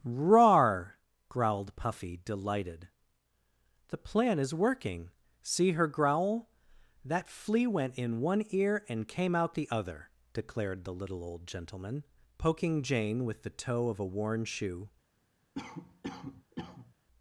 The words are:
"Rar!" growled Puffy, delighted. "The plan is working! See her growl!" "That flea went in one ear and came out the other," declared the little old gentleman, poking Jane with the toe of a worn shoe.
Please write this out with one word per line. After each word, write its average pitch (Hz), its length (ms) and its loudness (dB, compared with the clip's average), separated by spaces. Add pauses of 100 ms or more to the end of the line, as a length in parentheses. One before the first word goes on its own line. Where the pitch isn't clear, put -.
"Rar!" 139 920 6 (320)
growled 107 480 0
Puffy, 87 480 -6
delighted. 98 640 -4 (1000)
"The 165 80 -6
plan 180 420 0
is 135 140 0
working! 156 580 -2 (300)
See 180 320 2
her 160 140 2
growl!" 156 640 0 (540)
"That 160 240 -4
flea 226 380 2
went 143 320 0
in 117 240 -2
one 190 300 2
ear 196 360 0
and 113 200 -4
came 180 260 -2
out 170 220 0
the 151 160 -4
other," 90 400 -6 (220)
declared 95 500 -6
the 92 100 -8
little 92 300 -8
old 85 240 -10
gentleman, 95 580 -10 (320)
poking 160 460 0
Jane 123 420 0
with 110 160 -6
the - 80 -10
toe 120 400 -2
of 101 100 -4
a 104 60 -2
worn 107 400 -2
shoe. 98 460 -6 (2250)